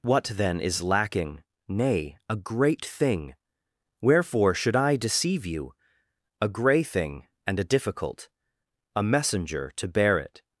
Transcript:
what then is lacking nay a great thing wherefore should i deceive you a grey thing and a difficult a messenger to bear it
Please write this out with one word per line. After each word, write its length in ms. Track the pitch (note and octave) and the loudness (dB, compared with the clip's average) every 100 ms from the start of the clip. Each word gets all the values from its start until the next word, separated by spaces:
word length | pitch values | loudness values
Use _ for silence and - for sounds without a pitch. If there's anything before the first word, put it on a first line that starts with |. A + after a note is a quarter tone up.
what 280 | A#2+ C3+ - | 4 2 2
then 260 | G2+ G2 F2 | 0 0 2
is 220 | F2 E2 | -2 -2
lacking 600 | F2+ G2 G#2+ G2 D2+ D2 _ _ - | 2 2 2 -2 -4 -8 _ _ -6
nay 500 | G2 C3+ F#2+ D2 D2 - | -2 0 0 -2 -12 -8
a 80 | |
great 480 | A2 F2+ A2+ C#3+ D#3+ | -6 -4 0 2 0
thing 520 | - - C#3+ F#2 C#2+ - _ _ _ _ _ _ | -8 -2 0 0 -4 -16 _ _ _ _ _ _
wherefore 540 | A#2 D#3+ E3+ A#2+ G2+ | 4 4 2 2 2
should 200 | F2 A#2+ | 2 0
i 200 | A#2+ C#3+ | 2 2
deceive 500 | C#3 A2 - F3 F#3 | 0 0 -2 -2 -4
you 280 | F#2 D#2+ C2 _ _ _ _ _ _ _ | -4 -6 -8 _ _ _ _ _ _ _
a 80 | G#2+ | -4
grey 320 | G2+ B2+ D3+ | 0 2 2
thing 460 | D#3 F#2+ D#2 C#2 _ _ | 2 -2 -4 -8 _ _
and 140 | - G2 | -4 -2
a 40 | |
difficult 640 | F#2 C3+ - - D2 - - _ _ _ _ _ _ | 0 0 0 -4 -6 -8 -18 _ _ _ _ _ _
a 80 | G#2 | -2
messenger 680 | G#2 C#3 C#3+ G2+ D#2+ D2+ C2 | 0 2 0 -2 -4 -6 -6
to 120 | - F#2 | -8 -4
bear 300 | G#2 G#2 F2+ | 2 4 2
it 240 | C#2 - _ _ | -2 -16 _ _